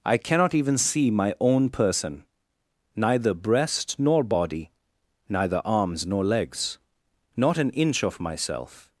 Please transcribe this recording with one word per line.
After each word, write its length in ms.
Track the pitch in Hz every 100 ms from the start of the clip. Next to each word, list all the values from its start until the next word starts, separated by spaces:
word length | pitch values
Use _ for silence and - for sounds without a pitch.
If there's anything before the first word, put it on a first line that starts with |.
I 140 | 107 117
cannot 380 | - 165 180
even 240 | 156 139 135
see 320 | - 151 131
my 240 | 107 101 -
own 300 | 127 131 135
person 540 | 131 104 90 80 71 - _ _ _ _ _ _
neither 400 | - 110 123 113
breast 640 | 87 101 120 151 - - -
nor 240 | 143 160
body 480 | 117 90 85 80 80 _ _ _ _ _ _
neither 320 | 95 95 90
arms 440 | - 110 95 80 85
nor 180 | 98
legs 540 | 98 113 73 - - - _ _ _ _ _ -
not 220 | 135 170
an 100 | 135
inch 320 | - 160 135
of 160 | 98 -
myself. 680 | 82 80 - 65 64 - - _